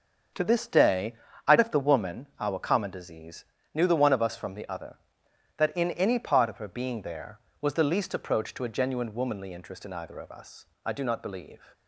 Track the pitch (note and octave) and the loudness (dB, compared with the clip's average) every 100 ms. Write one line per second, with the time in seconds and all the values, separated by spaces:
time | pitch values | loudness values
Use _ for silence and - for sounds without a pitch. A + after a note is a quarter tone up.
0 | _ _ _ - F3+ A3+ - D#3+ A#2+ F#2 | _ _ _ -4 2 2 4 6 6 4
1 | G#2+ - - - - D3+ A3+ D3+ C3+ C3 | -2 -8 -20 -4 6 6 6 2 4 4
2 | F#2 F#2+ D3 _ G#2+ F#2+ - B2+ G#2 F2+ | 2 -6 -12 _ -2 -2 0 0 0 -8
3 | F2 E2 D#2+ - _ _ _ D3+ E3+ E3 | -12 -14 -14 -16 _ _ _ -2 2 4
4 | C#3+ B2+ A2+ - G#2 G2 - F#2+ - - | 4 4 0 -2 -8 -8 -8 -8 -10 -16
5 | _ _ _ _ _ - D#3 F3 F3 E3+ | _ _ _ _ _ 0 0 2 -2 0
6 | G3+ A#3+ - C3+ A2+ - G#2 B2 B2+ A#2 | 0 0 2 2 2 -2 -8 -4 -4 -4
7 | F2 D#2+ F2+ F#2+ _ _ C#3+ D3+ D3 F#3 | -6 -8 -10 -16 _ _ -2 0 0 0
8 | F#3+ - - A2+ G#2 - A#2+ G#2+ C3 B2+ | -2 -8 0 -2 -2 -6 -4 -2 -2 -2
9 | A#2 G#2+ B2+ G#2 F#2+ F2 - F#2 G2 F2+ | -4 -4 -4 -4 -8 -10 -12 -12 -8 -8
10 | E2 D2+ D#2+ - - - - _ A2+ A2 | -8 -10 -12 -14 -18 -20 -20 _ -8 -4
11 | B2+ A2+ G#2 F#2+ D#2 - - _ | -2 -2 -4 -10 -12 -18 -20 _